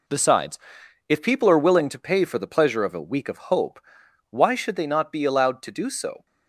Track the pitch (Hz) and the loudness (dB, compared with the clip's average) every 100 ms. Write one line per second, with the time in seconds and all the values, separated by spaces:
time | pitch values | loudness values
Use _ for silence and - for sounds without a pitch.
0 | _ 143 - 113 71 - - - - _ | _ -2 2 2 0 -14 -20 -20 -20 _
1 | _ 151 - 262 214 160 160 180 143 127 | _ -2 0 2 4 6 4 2 0 -8
2 | - 190 175 113 92 - 151 113 98 85 | -4 -2 -2 -4 -4 0 0 0 -4 -6
3 | 76 139 - 90 - 180 76 - _ _ | -6 -6 -6 -12 -4 -2 -2 -8 _ _
4 | _ _ _ 113 180 247 - 196 151 151 | _ _ _ 2 2 2 -4 -6 -2 -2
5 | 151 156 143 135 131 127 - 107 240 - | -2 -2 0 2 0 -2 -10 -8 -6 -6
6 | - - _ _ | -8 -10 _ _